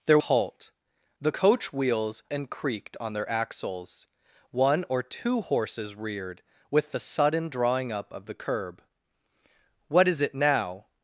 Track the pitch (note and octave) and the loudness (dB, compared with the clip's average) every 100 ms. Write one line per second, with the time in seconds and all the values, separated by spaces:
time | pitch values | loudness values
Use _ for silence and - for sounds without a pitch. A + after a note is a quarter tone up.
0 | - D3+ - B2+ F#2+ _ - _ _ _ | 6 4 6 0 0 _ -20 _ _ _
1 | _ _ C#3+ - F#3+ A3+ - C#3 C3 A2+ | _ _ -4 4 4 4 0 0 0 0
2 | A2 G#2+ _ C#3+ C3+ - D3 G#2+ - - | -2 -6 _ -8 -6 -6 -4 -4 -6 -8
3 | A2+ G#2+ G#2+ A2+ A2+ - G#2 F#2 F2+ - | -6 -4 -2 -2 -2 -4 -6 -6 -10 -14
4 | - _ _ _ _ B2 C3+ D#3 F3+ B2+ | -16 _ _ _ _ 2 4 2 0 -2
5 | - - A#3+ B3 - C3 A2 - G#2 G2+ | -2 -6 -2 -2 0 -2 0 -6 -8 -8
6 | G#2+ G2+ F#2 F2 _ _ _ D3 - B2+ | -8 -6 -8 -12 _ _ _ 0 2 -4
7 | - - D3 D#3+ D#3+ B2+ A#2+ C3 B2+ G#2+ | -2 2 2 2 -4 0 0 0 -2 -6
8 | - G2 G2+ G#2 - A#2+ F#2 F2 _ _ | -8 -12 -12 -10 -4 -4 -4 -12 _ _
9 | _ _ _ _ _ _ _ _ _ D#3+ | _ _ _ _ _ _ _ _ _ 4
10 | F3+ D#3 C#3+ C3+ D3 C3 F#2+ F#2+ _ _ | 4 4 0 2 2 2 0 -8 _ _